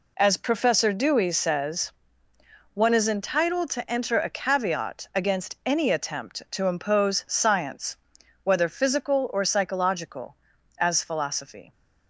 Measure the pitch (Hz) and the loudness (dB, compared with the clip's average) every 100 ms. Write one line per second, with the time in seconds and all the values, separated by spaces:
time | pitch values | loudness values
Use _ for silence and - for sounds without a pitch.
0 | _ - 202 185 - 226 247 220 220 196 | _ 2 2 2 -2 2 2 4 2 2
1 | 277 277 180 165 170 147 147 170 - _ | 2 2 2 0 0 0 -2 -4 -8 _
2 | _ _ _ _ _ - _ - 226 233 | _ _ _ _ _ -20 _ 0 4 4
3 | 214 208 - 285 339 349 320 247 - 240 | 2 -2 -2 0 0 0 -2 -4 -4 -4
4 | 240 233 - - 247 277 220 143 110 - | 0 0 0 -4 0 0 0 -2 -4 -8
5 | - 190 185 190 - - 254 302 285 160 | -4 -2 0 -2 -4 -8 -2 0 2 0
6 | - 143 110 - - - 190 180 208 208 | -2 -8 -8 -14 -10 -2 -2 -2 0 2
7 | 202 196 - - 226 196 139 - - - | 2 -2 -4 0 2 2 -2 -8 -12 -12
8 | _ _ _ _ - 185 170 - 262 277 | _ _ _ _ 0 2 2 0 0 0
9 | 285 277 262 196 190 202 190 185 185 185 | 0 0 0 -2 0 0 0 0 0 0
10 | 165 135 117 - _ _ _ - 175 170 | -6 -12 -12 -16 _ _ _ -2 0 0
11 | - 156 143 - - 101 - _ _ _ | -2 -4 -2 -6 -10 -18 -20 _ _ _